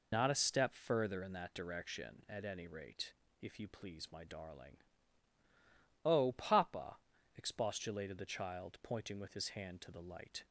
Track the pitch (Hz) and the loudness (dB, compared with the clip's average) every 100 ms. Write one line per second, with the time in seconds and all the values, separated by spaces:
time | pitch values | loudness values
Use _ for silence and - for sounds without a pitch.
0 | _ 110 131 139 - 139 131 - - 117 | _ 4 6 6 6 6 4 2 2 4
1 | 107 95 95 90 87 - 87 87 - - | 4 2 -2 -4 -6 -4 -4 -4 -4 -6
2 | 58 - - 104 101 90 85 80 62 - | -6 -10 -8 -6 -4 -4 -6 -8 -10 -10
3 | - - _ _ - - 104 - 98 80 | -10 -10 _ _ -10 -6 -10 -8 -10 -8
4 | - 82 80 80 80 73 65 - - _ | -10 -10 -10 -10 -10 -12 -14 -18 -20 _
5 | _ _ _ _ _ _ - - _ _ | _ _ _ _ _ _ -20 -20 _ _
6 | 156 160 127 123 - 214 - 92 67 - | 6 6 6 0 6 6 6 -2 -8 -12
7 | _ _ _ - - - 110 - 117 101 | _ _ _ -8 -8 0 0 0 -2 -2
8 | 98 92 95 - 95 90 92 - - 117 | -4 -4 -6 -4 -4 -4 -8 -12 -4 -2
9 | - 101 98 104 - 107 92 90 - 85 | -2 -6 -6 -4 -4 -4 -6 -8 -10 -10
10 | 87 87 - - - | -10 -10 -10 -12 -12